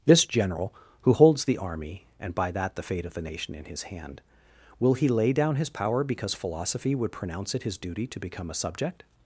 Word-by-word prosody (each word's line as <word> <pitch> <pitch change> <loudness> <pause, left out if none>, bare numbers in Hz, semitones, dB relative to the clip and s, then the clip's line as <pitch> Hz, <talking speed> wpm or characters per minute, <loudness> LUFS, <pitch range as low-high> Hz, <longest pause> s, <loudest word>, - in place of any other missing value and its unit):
This 165 +1 +10
General, 95 -6 -1 0.3
who 125 - +6
holds 150 -1 +8
the 130 - +2
army, 80 -1 -9
and 90 -4 -7
by 90 +1 -1
that 95 +1 -4
the - - -7
fate 90 -2 -4
of 85 - -10
the 85 - -7
nation 80 -1 -7
in - - -13
his - - -7
hand, 70 -7 -13 0.6
will 130 +2 +5
he 145 +4 +2
lay 115 -1 +3
down 150 +1 +2
his 155 -1 -1
power 120 0 0
because 115 -7 -3
philosophy 110 +12 -2
would 115 -5 -2
pronounce 95 +1 -6
it 130 - -3
his 110 -7 -4
duty 95 +6 -6
to 115 - -10
become 90 -2 -9
a 80 - -9
subject?" - - -4
100 Hz, 220 wpm, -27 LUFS, 90-130 Hz, 0.6 s, This